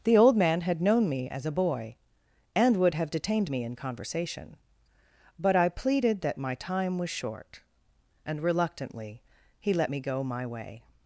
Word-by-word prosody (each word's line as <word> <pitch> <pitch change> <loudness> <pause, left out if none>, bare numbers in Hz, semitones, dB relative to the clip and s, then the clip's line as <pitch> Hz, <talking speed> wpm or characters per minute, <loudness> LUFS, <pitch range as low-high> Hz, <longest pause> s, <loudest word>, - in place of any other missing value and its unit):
The 225 0 +6
old 240 +4 +9
man 170 -4 +3
had 175 -1 -1
known 215 +3 +4
me 130 -4 -3
as 135 +1 -8
a 155 - -1
boy 140 -10 -2 0.6
and 235 -1 +5
would 180 -3 +4
have 165 -1 -2
detained 205 +3 -1
me 130 -3 -2
in 120 +1 -7
conversation, 140 +7 -6 0.8
but 190 +2 +3
I 175 -1 +6
pleaded 240 +1 +1
that 145 -3 -2
my 130 -1 -4
time 185 +5 -3
was 175 -1 -3
short, 110 -7 -7 0.6
and 150 0 -5
reluctantly 135 -10 -3 0.4
he 205 -1 0
let 160 -5 0
me 140 0 -4
go 135 0 -3
my 125 -1 -4
way. 115 -1 -10
165 Hz, 175 wpm, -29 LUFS, 130-185 Hz, 0.8 s, old